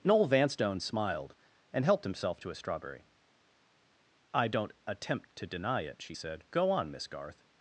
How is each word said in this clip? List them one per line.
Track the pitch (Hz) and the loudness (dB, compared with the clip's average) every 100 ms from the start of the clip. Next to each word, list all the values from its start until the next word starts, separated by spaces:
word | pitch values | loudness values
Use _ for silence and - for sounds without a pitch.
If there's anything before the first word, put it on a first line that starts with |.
Noel | 180 214 | 6 6
Vanstone | 170 131 139 - 107 95 | 8 6 6 4 0 0
smiled, | - 110 104 82 69 - _ _ _ | -2 -2 0 -2 -6 -14 _ _ _
and | 127 | 0
helped | 139 196 | 2 2
himself | 98 92 95 85 | 0 -2 -2 -4
to | 92 | -8
a | |
strawberry. | 78 - 78 69 65 _ _ _ _ _ _ _ _ _ _ _ _ _ | -8 -6 -6 -6 -14 _ _ _ _ _ _ _ _ _ _ _ _ _
"I | 139 117 | 0 2
don't | 113 104 - - | 0 -2 -8 -10
attempt | 104 - 139 - - | -8 -4 -6 -6 -14
to | 92 | -8
deny | 87 101 127 | -6 -2 -2
it," | 76 - | -4 -10
she | - | -14
said. | 80 80 80 - | -10 -10 -10 -4
"Go | 165 190 | 0 2
on, | 190 82 | 0 -2
Miss | 69 - | -8 -10
Garth." | 73 73 - _ _ | -10 -12 -14 _ _